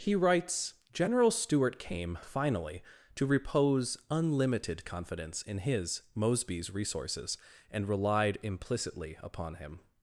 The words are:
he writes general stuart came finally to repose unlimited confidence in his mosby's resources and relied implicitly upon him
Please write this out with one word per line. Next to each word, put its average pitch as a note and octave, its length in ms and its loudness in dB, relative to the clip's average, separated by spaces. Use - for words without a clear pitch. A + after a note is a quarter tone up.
he G#3 140 0
writes F3+ 640 2
general A#3 360 4
stuart C#3 480 2
came E2+ 460 -4
finally F#2 600 -2
to C3+ 100 2
repose C#3 680 2
unlimited C3+ 760 0
confidence E2 580 -8
in G2+ 160 -4
his G2 440 -2
mosby's G#2 560 0
resources F#2 680 -6
and G2+ 200 -4
relied G#2 520 2
implicitly F2+ 800 -6
upon E2 340 -8
him D2+ 260 -14